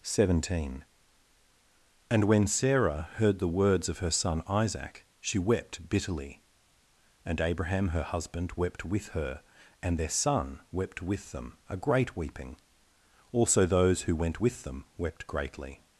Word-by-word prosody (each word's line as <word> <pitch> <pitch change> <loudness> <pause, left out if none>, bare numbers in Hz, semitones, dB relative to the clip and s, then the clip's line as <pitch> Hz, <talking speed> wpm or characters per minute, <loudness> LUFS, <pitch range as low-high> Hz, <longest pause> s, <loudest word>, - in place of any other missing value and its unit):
Seventeen, 80 -7 +1 1.3
And 110 -3 +4
when 105 -1 +6
Sarah 105 - +3
heard 105 -3 +4
the 95 -1 -1
words 95 0 +3
of 85 - -5
her 90 - -2
son 80 0 +2
Isaac 105 +1 -2
she - - -1
wept - - -1
bitterly, 85 -9 -3 0.8
and 80 -2 -3
Abraham 95 +4 0
her 85 0 -1
husband 85 +3 -5
wept 90 +1 -3
with - - -4
her, - - -5 0.4
and 85 -2 -2
their 80 -1 -2
son 65 -4 +1
wept 95 +2 -5
with 100 +3 -5
them - - -11
a - - -6
great 125 +6 +1
weeping; 75 -6 -9 0.7
also 115 -5 +6
those 90 0 +4
who 85 - 0
went 85 +1 -2
with 120 +5 0
them 65 +1 -10
wept - - -6
greatly. 70 +1 -7
90 Hz, 145 wpm, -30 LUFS, 80-100 Hz, 1.3 s, when